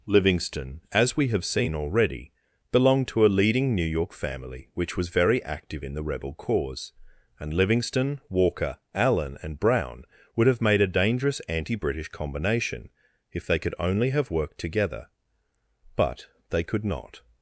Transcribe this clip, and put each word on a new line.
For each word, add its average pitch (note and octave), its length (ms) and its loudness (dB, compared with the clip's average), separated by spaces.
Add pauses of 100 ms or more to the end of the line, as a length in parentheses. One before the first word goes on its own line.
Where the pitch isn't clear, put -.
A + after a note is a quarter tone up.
Livingston, F2 720 2 (100)
as A#2 240 2
we C#3+ 120 2
have G#2+ 180 -2
seen D#2+ 300 -2
already, D2+ 560 -2 (400)
belonged C3 380 4
to A2 160 4
a G#2 40 8
leading A2 460 4
New F2 100 2
York D#2+ 280 -2
family C2 600 -8
which - 240 -2
was F2 120 -2
very G2 340 2
active D2 420 -8
in C#2 120 -8
the D2+ 100 -4
rebel C#2+ 300 -4
cause; C#2+ 580 -4 (480)
and D2+ 120 -6
Livingston, A#2+ 760 0
Walker, F2 500 0 (160)
Allen, F#2+ 480 0
and D#2 160 -8
Brown D2+ 460 0 (320)
would A2+ 100 4
have B2+ 160 2
made G#2 180 4
a G2+ 60 6
dangerous A2+ 600 0
anti E2 260 -2
British D#2 360 -4
combination D#2+ 800 -4 (420)
if - 160 -8
they E2+ 100 2
could - 220 -4
only G2 300 2
have C#3 200 -2
worked D#2 280 -2
together. E2 520 -4 (840)
But C2 320 -2 (220)
they E2+ 120 0
could G#2 220 -4
not. - 380 -6 (200)